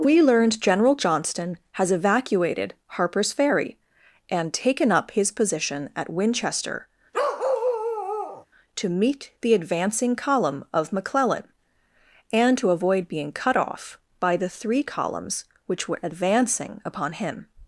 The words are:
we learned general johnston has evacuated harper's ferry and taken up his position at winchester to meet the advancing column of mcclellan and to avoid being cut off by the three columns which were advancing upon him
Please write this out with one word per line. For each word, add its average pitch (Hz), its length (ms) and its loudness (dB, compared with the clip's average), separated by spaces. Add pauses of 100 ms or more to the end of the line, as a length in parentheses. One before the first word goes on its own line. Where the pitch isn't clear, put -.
we 320 200 8
learned 226 360 6
general 214 360 4
johnston 170 640 -2 (140)
has 185 180 0
evacuated 190 800 0 (140)
harper's 190 460 -2
ferry 277 440 0 (540)
and 165 200 -2
taken 269 400 2
up 165 200 2
his 202 200 0
position 156 640 -2
at - 140 -6
winchester 196 800 -2 (1900)
to 208 120 -4
meet 208 440 -2 (100)
the 226 120 4
advancing 196 600 0
column 185 560 0
of 160 220 -2
mcclellan 208 500 0 (880)
and 247 280 4
to 196 100 2
avoid 180 400 2
being 147 240 -6
cut - 240 0
off - 400 -4 (240)
by 175 160 2
the 185 100 -2
three 233 360 -2
columns - 600 -6 (220)
which - 200 -4
were - 160 -6
advancing 185 840 -2
upon 160 260 -6
him 151 360 -8 (200)